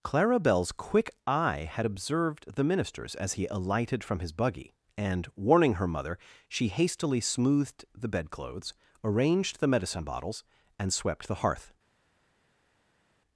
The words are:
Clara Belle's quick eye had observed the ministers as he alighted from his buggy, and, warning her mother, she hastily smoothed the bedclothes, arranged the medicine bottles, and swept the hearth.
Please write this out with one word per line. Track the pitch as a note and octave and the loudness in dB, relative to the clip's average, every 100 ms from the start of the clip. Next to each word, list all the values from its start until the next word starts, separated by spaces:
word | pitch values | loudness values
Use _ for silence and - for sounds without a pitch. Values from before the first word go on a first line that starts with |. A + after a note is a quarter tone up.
Clara | - C#3+ A3 B3 | 0 2 4 4
Belle's | D3+ F2+ F2+ | 6 4 2
quick | - - G#3+ - _ - | -6 0 2 2 _ -2
eye | D3 D#3+ D2 D#2 | 0 0 -2 -6
had | - A2 | -2 -2
observed | G2 - D#3 E3 D3+ - B2 | -2 -2 0 0 -4 -8 -2
the | |
ministers | C#3+ F#3+ - - A#1 - | 2 2 -2 -6 -10 -6
as | G2 | -6
he | - F#2 | -4 -4
alighted | G2 F#2 G#2 A#2 B2 | -2 0 0 0 -4
from | - F#2 | -2 -4
his | F2 | -4
buggy, | D#2 B2 F2 - _ _ - | -2 -2 -2 -16 _ _ -6
and, | G2+ F2+ - - | -2 -2 -4 -4
warning | G2 E3+ D3+ F#2 | 6 6 6 4
her | F2+ | 0
mother, | D#2 C#2 E2+ - - _ | -2 -4 -8 -12 -20 _
she | - A#2 | -2 -2
hastily | F#2 F3 - D#3 B2+ | 2 0 0 0 0
smoothed | - - B2+ C#3+ C#3 - - | 0 0 4 4 0 -8 -20
the | - A#2 | -10 -4
bedclothes, | G2 D#2 - C2 F#2 - - _ _ | -4 -4 -8 -8 -8 -12 -16 _ _
arranged | A2 G#2 C#3+ F3+ F#3+ - | 0 2 4 2 0 0
the | D3 | 2
medicine | B2+ F2+ F2 | 2 0 -6
bottles, | D2 B1+ F#2 A2 _ _ _ - | -6 -6 -6 -10 _ _ _ -4
and | F#2+ | -2
swept | - G2 D#2 - | 0 -2 -4 -6
the | G2+ | -2
hearth. | G#2 - - _ _ _ _ _ _ _ _ _ _ _ _ _ _ _ _ | 0 -2 -10 _ _ _ _ _ _ _ _ _ _ _ _ _ _ _ _